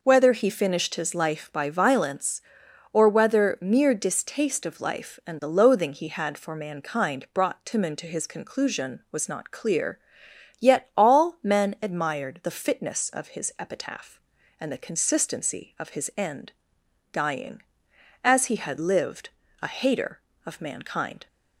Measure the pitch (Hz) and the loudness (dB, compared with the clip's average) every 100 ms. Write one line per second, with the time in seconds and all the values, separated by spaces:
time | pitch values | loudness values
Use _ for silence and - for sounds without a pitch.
0 | 262 262 254 220 196 - 196 175 - - | 6 8 8 4 -2 0 0 0 -4 -4
1 | 160 175 160 156 - 156 147 165 208 254 | -6 -2 -2 -2 -8 -6 -4 2 4 4
2 | 147 139 - - _ _ - - _ 214 | 0 -4 -8 -8 _ _ -20 -20 _ 6
3 | 214 214 220 220 202 - 185 240 285 214 | 6 6 4 4 2 0 0 4 4 2
4 | 185 - - - 294 - 165 - 180 - | 0 -2 -4 -2 -2 -2 -8 -6 -6 -6
5 | - - - 160 147 170 240 240 156 139 | -12 -16 -12 -8 -2 6 6 6 0 -6
6 | 160 - 151 143 - 156 151 151 - 233 | -10 -6 -8 -8 -12 -10 -10 -12 -8 -2
7 | 175 131 - - 185 - - 220 170 151 | -2 -4 -6 -2 -2 -2 -4 -2 -2 -4
8 | 165 165 - 160 - - 277 - 131 120 | -6 -8 -8 -12 -8 -2 -2 -2 -6 -10
9 | _ 156 - 147 - - 226 160 78 - | _ -8 -6 -8 -12 -6 -2 0 -2 -8
10 | _ _ - - - _ 240 262 _ - | _ _ -20 -20 -20 _ 4 4 _ 4
11 | 220 277 339 339 202 202 202 202 208 175 | 8 8 4 -2 0 2 2 -2 -6 -2
12 | 160 151 135 135 175 - - - - - | -2 -4 -8 -8 -8 -4 -2 -2 -4 -6
13 | - - - - - - 175 - - - | -8 -8 -10 -8 -8 -8 -12 -10 -12 -14
14 | - _ _ _ _ _ 156 131 - 165 | -16 _ _ _ _ _ -10 -10 -8 -4
15 | - 302 - 113 - - - _ 160 - | 0 0 -2 -4 -6 -8 -14 _ -10 -8
16 | - - 180 147 - _ _ _ _ _ | -8 -6 -8 -8 -16 _ _ _ _ _
17 | _ 160 147 139 - - _ _ _ _ | _ -4 -4 -4 -10 -16 _ _ _ _
18 | _ _ 247 262 - 214 - 135 165 190 | _ _ 4 4 2 -4 -4 -4 2 2
19 | 131 - - _ _ _ - - 262 247 | 0 -8 -18 _ _ _ -10 -2 0 0
20 | - - _ _ - - 156 - - 165 | -2 -8 _ _ -14 -12 -12 -12 -8 -4
21 | 135 - - _ _ _ | -4 -8 -20 _ _ _